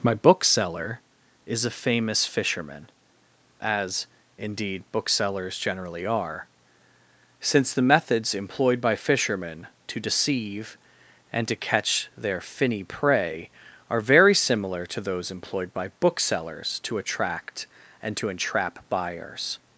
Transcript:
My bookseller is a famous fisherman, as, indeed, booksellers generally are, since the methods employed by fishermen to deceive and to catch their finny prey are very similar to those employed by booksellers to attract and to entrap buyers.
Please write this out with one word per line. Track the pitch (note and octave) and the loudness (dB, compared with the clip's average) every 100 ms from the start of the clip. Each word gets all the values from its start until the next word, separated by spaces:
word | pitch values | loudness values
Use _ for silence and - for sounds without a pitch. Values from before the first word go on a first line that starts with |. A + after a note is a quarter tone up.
My | B2 | 2
bookseller | A2+ D3+ F#3 - - F#2 E2+ F2 A#2+ _ _ _ _ | 8 8 8 4 2 0 -4 -8 -8 _ _ _ _
is | - A2+ | -6 -4
a | A#2 | -4
famous | - C3+ A#2+ A2 G#2 | -2 0 2 2 0
fisherman, | - - G2+ - D2+ D2 D2+ _ _ _ _ _ _ _ | 0 0 -2 -4 -8 -14 -18 _ _ _ _ _ _ _
as, | G#2+ G#2 F#2+ F2+ - _ _ - | -2 0 -2 -4 -8 _ _ -10
indeed, | G#2 G2+ G2+ F#2 - | -8 -4 -4 -4 -4
booksellers | A2 - - G2+ G2 F#2 - | -4 -2 0 0 -2 -6 -4
generally | A2+ F#2 F2+ E2+ F#2+ | -4 -4 -6 -6 -2
are, | A2+ E2+ D#2 - _ _ _ _ _ _ _ _ _ | -2 -2 -8 -12 _ _ _ _ _ _ _ _ _
since | - D3 B2+ | 2 2 2
the | - | 2
methods | B2+ D3+ - A2+ A2+ | 6 4 4 -2 0
employed | G2+ G2 - B2+ B2 | -4 -6 0 2 2
by | A#2+ | 0
fishermen | A2 - C#3+ - G2 E2+ D#2+ F2 _ - | -2 0 0 0 -4 -6 -10 -16 _ -10
to | A2+ | -8
deceive | G#2+ - - C3 G#2+ G2+ A2+ - _ _ - _ _ | -4 -2 0 -2 -4 -8 -12 -18 _ _ -20 _ _
and | A#2 A2 | -4 -4
to | A2+ | -4
catch | - A2 - - - - | 0 0 2 -2 -4 -6
their | A2 F#2 | -2 -2
finny | - - C3 G#2+ | -6 0 0 0
prey | F2 - C#3+ B2+ E2+ D#2+ F2 - - - _ | -6 0 4 4 2 -4 -12 -18 -20 -20 _
are | A#2 | -2
very | A2 D3 G3 | 6 8 8
similar | G3+ - A2+ G2 F2+ F2 | 6 2 2 0 -4 -6
to | - | -6
those | G2 F#2 F2 | -2 -4 -4
employed | F#2 - G2 F2+ | -10 -6 -4 -4
by | - F#2+ _ | -4 -8 _
booksellers | F3 E3+ - F#2 E2 D#2 - - | 2 2 -2 -2 -4 -8 -8 -8
to | - A2 | -4 -4
attract | - - F#2+ E2 - - - - - - | -4 -2 -2 -2 -8 -14 -14 -18 -20 -10
and | - | -8
to | G#2 A2 | -4 -4
entrap | F#2 - G#2+ F2+ - - | -4 -2 0 -2 -6 -4
buyers. | F#2+ F2 E2+ - - - - _ | -2 -2 -6 -12 -10 -10 -10 _